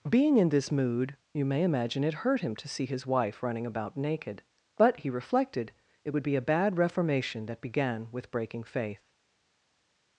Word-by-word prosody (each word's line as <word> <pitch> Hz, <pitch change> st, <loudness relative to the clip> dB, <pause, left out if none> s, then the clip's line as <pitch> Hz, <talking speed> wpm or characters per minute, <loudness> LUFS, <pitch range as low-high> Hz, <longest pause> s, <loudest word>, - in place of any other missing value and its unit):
Being 275 Hz, +3 st, +6 dB
in 180 Hz, -6 st, +6 dB
this 145 Hz, -2 st, +2 dB
mood 130 Hz, -1 st, 0 dB, 0.2 s
you 145 Hz, -3 st, -1 dB
may 135 Hz, +3 st, +1 dB
imagine 135 Hz, -7 st, +1 dB
it 160 Hz, +6 st, -2 dB
hurt 265 Hz, 0 st, +3 dB
him 110 Hz, -, -3 dB
to 125 Hz, -, -11 dB
see 135 Hz, -1 st, -3 dB
his 135 Hz, 0 st, -5 dB
wife 125 Hz, -5 st, 0 dB
running 120 Hz, -1 st, -2 dB
about 110 Hz, -3 st, -5 dB
naked, 145 Hz, -8 st, -4 dB, 0.3 s
but 220 Hz, -5 st, +6 dB
he 140 Hz, -3 st, -3 dB
reflected 125 Hz, -, -1 dB, 0.3 s
it 150 Hz, 0 st, -5 dB
would 150 Hz, -2 st, 0 dB
be 140 Hz, -1 st, +1 dB
a -, -, 0 dB
bad 170 Hz, +8 st, +2 dB
reformation 155 Hz, -10 st, +1 dB
that 115 Hz, 0 st, -9 dB
began 120 Hz, -3 st, -2 dB
with 125 Hz, 0 st, -8 dB
breaking 115 Hz, -1 st, -4 dB
faith. 110 Hz, -3 st, -6 dB
135 Hz, 185 wpm, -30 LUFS, 120-160 Hz, 0.3 s, Being